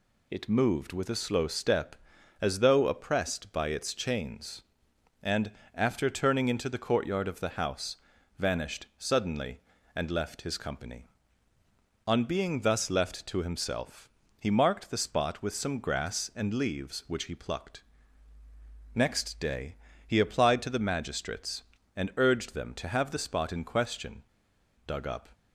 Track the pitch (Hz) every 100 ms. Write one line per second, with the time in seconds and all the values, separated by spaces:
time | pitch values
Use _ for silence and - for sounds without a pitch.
0 | _ _ _ 95 - 113 131 80 67 90
1 | 92 - - 95 78 - - 95 - -
2 | - - - _ 104 95 127 139 131 -
3 | - 143 - - - - 76 76 - -
4 | - 120 71 55 - - _ _ _ _
5 | _ _ 98 107 104 - - 82 117 -
6 | 135 - 135 135 127 120 131 123 - 120
7 | - 98 95 87 87 - 76 69 - -
8 | _ _ _ - 95 87 73 - - _
9 | - 131 92 73 64 - _ _ _ -
10 | 82 85 78 - 85 - - 69 62 60
11 | - _ _ _ _ _ _ _ _ _
12 | - 117 120 180 185 143 107 110 - 92
13 | 90 - - 95 85 85 - 60 64 -
14 | - _ _ _ 107 104 156 196 - 117
15 | - 80 73 - 101 - 139 131 - 67
16 | 82 - - - 104 117 131 71 67 -
17 | - 82 - 82 - 78 - - _ -
18 | _ _ - - - - - - - 110
19 | 143 - - - 78 65 69 - - -
20 | - 110 104 - 120 123 127 123 101 87
21 | 71 - - 52 - - - _ _ -
22 | 95 - 131 123 - - 60 62 87 120
23 | 139 143 - 90 80 85 82 117 120 -
24 | 64 - - _ _ _ _ _ - 71
25 | 69 60 - - _